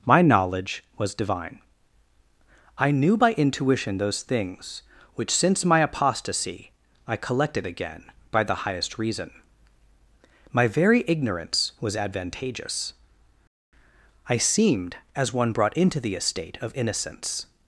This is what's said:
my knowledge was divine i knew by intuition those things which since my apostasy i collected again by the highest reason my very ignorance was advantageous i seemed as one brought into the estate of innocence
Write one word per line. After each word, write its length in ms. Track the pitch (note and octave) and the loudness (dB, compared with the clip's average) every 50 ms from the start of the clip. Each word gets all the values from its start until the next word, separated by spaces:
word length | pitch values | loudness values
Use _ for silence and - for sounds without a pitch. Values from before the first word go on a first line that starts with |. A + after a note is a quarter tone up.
| _ | _
my 160 | B2+ D3 E3+ | 6 6 8
knowledge 600 | F3+ D3+ A#2 G2 F#2+ F#2 F#2 F#2 F#2 - - - _ _ _ | 8 8 8 6 4 2 -2 -4 -4 -6 -10 -12 _ _ _
was 160 | - G#2+ G2 - | -4 -4 -4 -2
divine 460 | - A2 F#2+ G2 F2 E2 E2 - - _ _ _ _ _ _ _ _ _ _ _ _ _ _ _ _ _ _ _ _ _ _ _ | -4 -2 -2 -2 -4 -4 -10 -14 -16 _ _ _ _ _ _ _ _ _ _ _ _ _ _ _ _ _ _ _ _ _ _ _
i 120 | - C3 C#3+ | 0 2 2
knew 260 | D3 C3+ C#3 F3 A3+ | 4 4 4 4 4
by 180 | A3+ B3 A#3 - | 4 4 2 4
intuition 640 | - D3 C#3 C3 - C#3+ C3 C3+ A#2 - A2 G2 F#2+ | 2 2 2 2 0 2 2 2 2 0 -4 -2 -2
those 240 | G2+ G#2 G2+ - | -2 -2 -2 -6
things 600 | - - C3 A#2 G2 F2+ F2+ - - - - - _ _ - - - _ _ | -4 -4 -2 -2 -2 -4 -8 -12 -14 -16 -16 -16 _ _ -20 -20 -20 _ _
which 140 | - A2+ - | -8 -4 -2
since 360 | - - - F3+ F#3+ - - | 0 2 2 2 2 2 2
my 140 | F3+ D#3+ D#3+ | 2 4 4
apostasy 920 | D#3 C#3+ - - C#3 C#3 A#2 - - - - - - A2 F2 F2+ - - _ _ _ _ _ _ _ | 2 0 0 0 0 2 0 0 -6 -6 -6 -4 -6 -6 -8 -12 -16 -20 _ _ _ _ _ _ _
i 120 | - A2+ - | -6 -6 -6
collected 480 | - - B2 C3 D3 D3 - G#2 F2 | -2 -2 0 0 0 0 -2 -4 -4
again 380 | F#2 F2 - F#2 D#2+ D#2 E2+ - - _ - - _ | -4 -8 -6 -8 -8 -8 -14 -20 -20 _ -20 -14 _
by 120 | - A2 G#2+ | 0 0 2
the 200 | G2+ F#2+ - - | 2 -2 -2 -2
highest 340 | G#2 F#2+ F2+ - - - - | -4 -4 -4 -6 -8 -6 -4
reason 340 | A2 A2+ G#2+ F#2+ F2 - - - _ _ _ _ _ _ _ _ _ _ _ _ _ _ _ _ _ _ _ _ _ - | -4 -4 -2 -4 -8 -10 -14 -20 _ _ _ _ _ _ _ _ _ _ _ _ _ _ _ _ _ _ _ _ _ -4
my 160 | - B2 B2 | 0 2 2
very 380 | A#2 G2+ D3+ E3+ G#3 A#3 B3 - | 2 2 2 4 4 4 4 4
ignorance 680 | - E3 D#3+ C#3 A2 F#2 E2 D#2+ - - - - - - _ | 0 0 0 0 -2 -2 -4 -6 -4 -2 -2 -2 -4 -6 _
was 120 | A#2+ G#2+ G2 | -6 -4 -2
advantageous 960 | G#2+ G#2 G2+ F#2+ F#2+ F2+ F2+ - - C3 C3 A2+ - - - - - - - - _ _ _ _ _ _ _ _ _ _ _ _ _ _ _ _ _ _ _ _ _ _ _ _ _ _ | -2 -4 -4 -4 -6 -6 -6 -8 -8 -8 -8 -8 -8 -10 -8 -8 -8 -8 -10 -12 _ _ _ _ _ _ _ _ _ _ _ _ _ _ _ _ _ _ _ _ _ _ _ _ _ _
i 100 | - B2 A2+ | -2 0 0
seemed 580 | - - - - A3 G#3 C3+ F#2+ F2+ F2 - - _ _ _ | 2 2 4 4 4 4 4 2 -2 -8 -10 -14 _ _ _
as 200 | C#3+ C3+ A2+ A#2+ | -2 -2 -2 0
one 180 | B2 A#2+ A#2 | 0 0 2
brought 260 | G#2+ A#2+ G#2 G#2+ - | 2 2 2 2 4
into 220 | D#3 F#3 F#3 - D3 | 4 2 2 2 0
the 160 | A#2+ G#2+ F#2+ | -2 -2 -4
estate 420 | E2+ - - - F#2 D#2+ - - - | -2 -4 -4 -4 -4 -10 -10 -12 -10
of 120 | - A2+ - | -10 -8 -6
innocence 680 | C3+ A#2+ A2 G2 - - - - - - - - - - _ _ _ _ | -4 -4 -2 -2 -4 -6 -8 -10 -10 -8 -8 -8 -8 -10 _ _ _ _